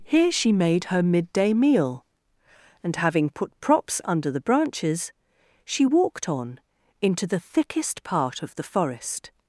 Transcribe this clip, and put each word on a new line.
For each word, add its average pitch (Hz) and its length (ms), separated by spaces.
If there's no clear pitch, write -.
Here 339 280
she 233 200
made 175 340
her 185 160
midday 175 520
meal, 220 520
and, 170 120
having 160 340
put - 320
props - 440
under 151 260
the 131 100
branches, 226 720
she - 200
walked 311 440
on 127 320
into 190 240
the 175 140
thickest - 640
part 135 380
of 143 140
the 160 80
forest. - 680